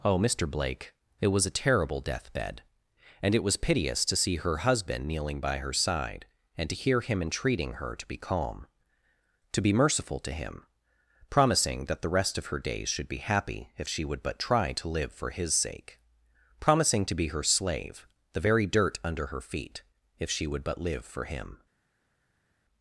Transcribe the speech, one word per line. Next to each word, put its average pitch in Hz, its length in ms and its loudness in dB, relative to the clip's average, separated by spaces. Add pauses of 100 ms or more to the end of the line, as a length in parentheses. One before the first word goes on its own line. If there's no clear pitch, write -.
Oh, 98 140 6
Mister 92 300 2
Blake, 69 460 -4 (260)
it 107 80 4
was 95 180 4
a 92 100 -4
terrible 78 440 2
deathbed, 60 640 -6 (600)
and 101 140 4
it 107 80 4
was 98 140 2
piteous 82 480 0
to 95 100 0
see 90 220 0
her 80 200 0
husband 92 480 0
kneeling 73 360 -2
by 69 180 -2
her 69 160 -6
side, 64 520 -2 (300)
and 80 140 -4
to - 60 -4
hear 127 240 2
him 104 200 -2
entreating 80 540 -2
her 60 220 -8
to - 100 -14
be - 100 -8
calm, 57 520 -4 (840)
to 104 100 0
be 101 120 4
merciful 117 460 2
to - 120 -6
him, 64 340 -8 (640)
promising 78 560 4
that 78 160 -2
the 82 60 -2
rest 92 300 2
of - 80 -4
her 69 140 -4
days 55 280 -4
should 69 200 -4
be - 180 -8
happy 76 500 -2
if - 120 -6
she - 160 -4
would 71 180 -4
but - 160 -4
try 101 340 2
to - 160 -6
live 80 240 -2
for - 200 -8
his 85 240 -2
sake, - 420 -4 (640)
promising 151 440 4
to - 120 -2
be 82 120 2
her 73 160 -4
slave, - 600 0 (280)
the - 60 0
very 107 280 4
dirt 98 360 2
under 78 220 -2
her 67 140 -6
feet, - 420 -8 (380)
if 82 100 -4
she - 160 -2
would 71 160 -2
but - 180 -4
live 80 240 -2
for - 200 -8
him. 50 360 -8 (1200)